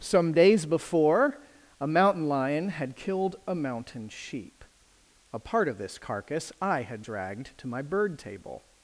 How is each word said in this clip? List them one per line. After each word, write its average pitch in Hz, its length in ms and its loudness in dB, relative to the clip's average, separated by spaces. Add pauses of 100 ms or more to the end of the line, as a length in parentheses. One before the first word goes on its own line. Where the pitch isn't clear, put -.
Some 170 300 4
days 175 320 8
before, 165 720 4 (420)
a 139 60 -4
mountain 170 420 4
lion 143 420 0
had 151 260 -6
killed 190 400 -4 (100)
a 185 80 -4
mountain 123 560 -6
sheep; - 560 -14 (640)
a 120 60 -10
part 214 300 0
of 117 100 -4
this 196 220 -10
carcass 139 600 -6
I 185 220 -2
had 110 220 -10
dragged 104 560 -10
to 127 100 -12
my 123 140 -8
bird 185 360 -4
table. 90 460 -16 (200)